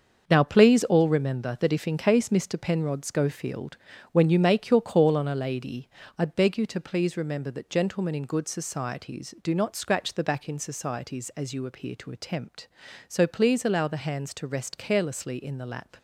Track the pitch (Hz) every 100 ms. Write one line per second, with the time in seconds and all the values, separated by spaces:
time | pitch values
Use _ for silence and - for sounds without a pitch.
0 | _ _ _ 160 143 208 226 247 - 170
1 | 160 151 139 127 123 120 160 151 - 156
2 | - 233 - 196 - 175 - 165 151 139
3 | - - 143 - 131 131 - - - -
4 | - 170 160 175 180 214 - 233 226 175
5 | 156 151 143 135 131 131 123 123 120 -
6 | - - 165 - 196 185 214 190 - 180
7 | 175 170 151 147 139 127 - 170 190 196
8 | 180 151 139 156 156 - 160 143 123 131
9 | - - - - - 165 214 - - 190
10 | - - 156 143 - 147 - 139 147 120
11 | 117 127 120 - 135 135 127 - 123 123
12 | - 123 - 156 120 - - _ - -
13 | _ - 170 - 226 254 - 180 156 151
14 | 147 139 139 - 139 135 - - - 208
15 | 165 - - 127 143 135 123 123 - -